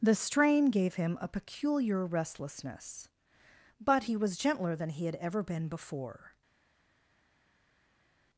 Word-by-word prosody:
The 220 0 +7
strain 290 +4 +5
gave 185 -5 +1
him 170 -2 -1
a 180 - -4
peculiar 220 0 -1
restlessness. 160 -5 -6 0.7
But 270 +4 +4
he 230 -2 -2
was 210 -5 -1
gentler 185 - 0
than 160 -1 -5
he 165 +2 -5
had 165 +1 -3
ever 175 +5 -3
been 165 -4 -4
before. 150 -6 -10
185 Hz, 120 wpm, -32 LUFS, 165-230 Hz, 0.7 s, The